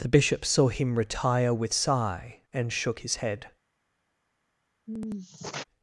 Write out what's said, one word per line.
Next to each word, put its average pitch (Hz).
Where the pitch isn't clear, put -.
The 127
bishop 139
saw 135
him 123
retire 123
with 113
sigh 117
and 117
shook -
his -
head. 107